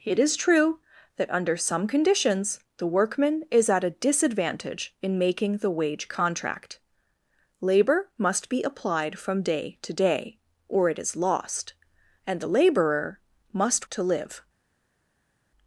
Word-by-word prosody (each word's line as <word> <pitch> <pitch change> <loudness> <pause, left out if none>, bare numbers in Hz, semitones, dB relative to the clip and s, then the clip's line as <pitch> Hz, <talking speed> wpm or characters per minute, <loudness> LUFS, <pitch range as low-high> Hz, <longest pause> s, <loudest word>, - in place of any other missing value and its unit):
It - - -2
is 295 +6 +4
true 320 -1 +4 0.4
that - - -3
under 175 -2 0
some 170 +3 0
conditions 245 - +2 0.2
the 175 - -3
workman 280 - +1
is 230 -2 +5
at 185 -2 +3
a 175 -2 -2
disadvantage 240 - -1
in 190 -1 -2
making 190 +3 0
the 205 -2 -1
wage 155 -3 -3
contract; 175 -1 -3 0.8
labor 210 - +3
must 185 -4 0
be 255 -1 -1
applied 160 - -3
from 195 0 -3
day 165 -4 -3
to 180 - -7
day 180 -1 0 0.3
or 185 -3 +2
it 155 - -4
is - - -3
lost, 180 +3 -2 0.5
and 190 -3 -4
the 155 - -5
laborer 170 - +3 0.3
must 205 +4 +1
to 195 - -4
live. 180 -1 -3
190 Hz, 140 wpm, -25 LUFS, 175-255 Hz, 0.8 s, is